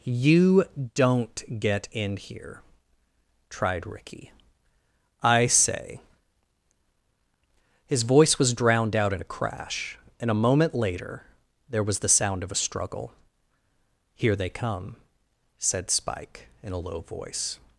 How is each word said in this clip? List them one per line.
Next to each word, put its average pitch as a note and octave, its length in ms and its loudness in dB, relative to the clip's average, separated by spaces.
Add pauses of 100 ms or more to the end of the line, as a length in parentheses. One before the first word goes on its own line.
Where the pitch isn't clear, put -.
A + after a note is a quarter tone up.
"You E3 600 4 (300)
don't B2+ 640 0
get G2+ 320 -2
in G2+ 260 -4
here!" - 440 -16 (880)
tried F#2 360 -2
Ricky. - 460 -16 (920)
"I A#2+ 260 4
say" - 540 0 (1800)
His B2+ 180 0
voice C3+ 360 6
was B2+ 140 4
drowned A2+ 420 2
out G#2 180 2
in F#2 80 -4
a - 40 -10
crash, - 760 -8 (200)
and A#2 120 -2
a G#2 40 2
moment C3 380 4
later G#2+ 540 -6 (420)
there A2 140 0
was G2+ 160 -2
the G2+ 100 -2
sound G2 340 2
of F#2 80 -10
a - 40 -8
struggle. - 580 -6 (1040)
"Here G#2+ 200 2
they F#2 140 -4
come," G2+ 460 -8 (600)
said - 320 -4
Spike - 580 -6 (140)
in G2+ 100 -10
a F2+ 60 -6
low F2 240 -8
voice. - 580 -10 (180)